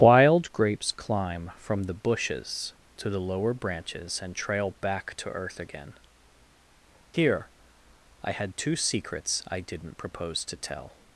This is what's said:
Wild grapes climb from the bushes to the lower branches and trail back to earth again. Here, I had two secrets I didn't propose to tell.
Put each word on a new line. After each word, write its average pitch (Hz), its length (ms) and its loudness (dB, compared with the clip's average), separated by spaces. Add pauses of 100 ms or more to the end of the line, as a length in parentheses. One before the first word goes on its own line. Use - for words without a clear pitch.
Wild 135 500 10
grapes 107 400 2
climb 87 680 -4
from 101 260 -2
the 90 80 -4
bushes - 800 -4 (240)
to - 100 -6
the 98 120 -2
lower 92 340 0
branches 90 720 -6
and 90 120 -8
trail 101 460 -2
back 98 360 -4
to - 120 -8
earth 92 300 -8
again. 76 340 -12 (1200)
Here, 131 380 2 (760)
I - 80 -4
had 98 260 -6
two 156 180 -2
secrets - 760 -4
I 92 80 -4
didn't 82 400 -10
propose 85 460 -6
to - 100 -8
tell. - 380 -10 (220)